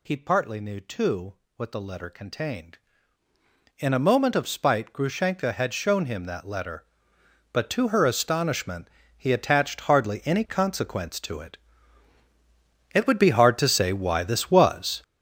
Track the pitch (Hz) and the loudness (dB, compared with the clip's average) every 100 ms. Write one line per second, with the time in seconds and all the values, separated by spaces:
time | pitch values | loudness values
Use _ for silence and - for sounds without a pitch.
0 | - 143 - 190 151 107 104 101 - - | -6 -8 0 -2 0 -8 -8 -10 -12 -4
1 | 214 98 92 _ _ _ 117 110 98 90 | -2 -2 -8 _ _ _ -8 -8 -8 -10
2 | 87 - 98 - 156 101 82 - _ _ | -12 -12 -16 -8 -8 -8 -14 -20 _ _
3 | _ _ _ _ _ _ _ _ 139 131 | _ _ _ _ _ _ _ _ -2 2
4 | 156 262 262 190 - - 147 113 113 - | 2 2 2 -2 -4 0 2 0 -2 -6
5 | 135 - 185 185 127 107 127 - 202 202 | -4 -2 -4 -2 -4 -2 -4 -2 0 0
6 | 143 104 90 87 87 101 90 80 _ _ | 0 -4 -6 -8 -6 -8 -6 -10 _ _
7 | _ _ _ _ _ - - - 247 220 | _ _ _ _ _ -4 -2 -2 0 4
8 | 143 - - 165 170 127 - 87 - _ | 2 2 -2 -2 -2 -2 -6 -10 -12 _
9 | _ _ 131 120 - 147 143 - - 143 | _ _ -2 -2 2 2 2 -6 2 2
10 | 107 104 - 190 220 - 190 - 107 98 | 2 -6 -2 -2 -2 -2 -2 -4 -6 -6
11 | 85 - - 80 82 - _ _ _ _ | -8 -10 -10 -10 -12 -20 _ _ _ _
12 | _ _ _ _ _ _ _ _ _ 190 | _ _ _ _ _ _ _ _ _ 0
13 | 220 220 196 113 120 120 139 - 92 98 | 2 4 6 8 6 6 0 2 0 0
14 | 90 82 90 117 - 180 123 - - - | 0 -2 -2 -4 4 6 6 2 -8 -10
15 | _ _ | _ _